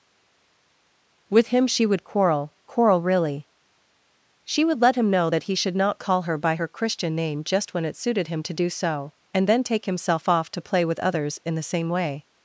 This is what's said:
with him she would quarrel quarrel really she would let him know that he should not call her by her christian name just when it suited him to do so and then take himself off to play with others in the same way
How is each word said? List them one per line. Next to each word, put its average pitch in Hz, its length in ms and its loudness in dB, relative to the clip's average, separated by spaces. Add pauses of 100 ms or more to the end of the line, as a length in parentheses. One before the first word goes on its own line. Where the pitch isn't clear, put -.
(1300)
with 226 180 4
him 254 200 2
she 226 180 2
would 202 200 0
quarrel 156 480 0 (120)
quarrel 208 360 4
really 165 460 0 (960)
she - 200 -2
would 320 180 2
let 247 140 6
him 226 140 2
know 175 220 2
that 160 160 0
he 190 100 -2
should 180 200 -4
not 196 240 0
call 185 240 0
her 165 140 -4
by 160 200 -2
her 165 120 -4
christian 180 480 -4
name 156 300 -4
just - 300 -4
when 165 100 -2
it 156 120 -6
suited 208 320 -2
him 160 140 -4
to 165 120 -8
do 175 160 -2
so 151 420 -4 (200)
and 190 140 2
then 240 160 4
take 226 220 -4
himself 180 420 -2
off 165 260 2
to 180 100 -8
play 180 200 0
with 165 160 -2
others 156 460 -2
in 165 100 -4
the 160 80 -4
same 165 280 -4
way 160 340 -4 (200)